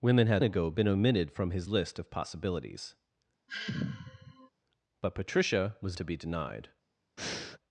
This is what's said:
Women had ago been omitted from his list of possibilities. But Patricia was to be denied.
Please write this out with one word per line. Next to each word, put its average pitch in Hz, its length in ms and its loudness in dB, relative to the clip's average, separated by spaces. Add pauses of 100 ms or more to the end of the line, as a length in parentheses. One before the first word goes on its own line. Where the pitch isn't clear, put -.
Women 120 240 8
had 110 180 4
ago 87 300 2
been 104 160 4
omitted 101 440 4
from 90 200 -2
his 92 180 -4
list 98 320 -2
of 85 100 -12
possibilities. 80 880 -6 (2000)
But 92 120 -4
Patricia 104 680 0
was 92 180 -6
to 90 80 -8
be 82 120 -4
denied. 78 560 -6 (1000)